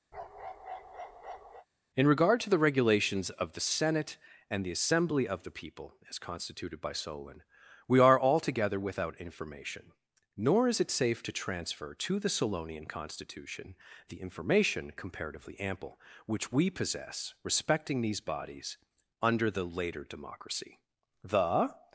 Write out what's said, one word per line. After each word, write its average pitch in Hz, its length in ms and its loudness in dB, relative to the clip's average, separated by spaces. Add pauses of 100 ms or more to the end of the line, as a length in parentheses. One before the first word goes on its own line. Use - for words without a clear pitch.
(1900)
In 135 120 6
regard 165 340 6
to 220 80 -8
the 196 80 4
regulations 113 720 4
of - 240 -4
the 85 80 -8
senate 156 560 -2 (320)
and 98 160 -2
the 90 60 -2
assembly 151 580 2
of 95 140 -4
the 87 80 -10
people, - 460 -14 (120)
as - 80 -12
constituted 82 640 -8
by 73 120 -4
Solon, 71 500 -8 (440)
we 127 120 6
are 131 200 10
altogether 123 600 2
without 92 420 -4
information: 82 680 -10 (440)
nor 180 320 4
is 233 140 0
it 175 80 2
safe 117 320 2
to - 100 -6
transfer 82 600 -6
to - 260 -2
the 202 120 0
Solonian 80 560 -2
constitution 78 880 -10 (340)
the 95 120 -12
information, 90 680 0
comparatively 76 680 -10
ample, 95 400 -6 (260)
which - 260 -4
we 165 200 2
possess - 720 -6
respecting 147 580 0
these 107 200 0
bodies 71 580 -6 (420)
under 113 300 4
the 92 160 -2
later 85 360 -4
democracy. - 760 -12 (440)
The 101 500 2 (200)